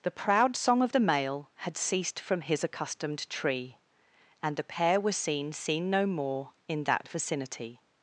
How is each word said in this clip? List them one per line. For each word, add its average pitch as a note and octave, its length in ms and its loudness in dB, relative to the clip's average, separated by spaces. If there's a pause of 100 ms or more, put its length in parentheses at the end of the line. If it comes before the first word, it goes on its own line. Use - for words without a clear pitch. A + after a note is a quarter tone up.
The - 220 -6
proud A#3 320 4
song B3 240 4
of B3+ 140 2
the C4 80 6
male C#3+ 540 2
had E3 200 -6
ceased - 440 -2
from F3 240 -2
his D3+ 200 0
accustomed D3+ 680 -6
tree, B2+ 480 -4 (640)
and D3+ 120 0
the D3+ 80 -4
pair F3 380 2
were G3+ 120 0
seen D3 400 -2
seen E3 360 -2
no G3 160 2
more C#3 480 -2 (160)
in D3+ 140 -2
that - 260 0
vicinity. C3 720 -6 (220)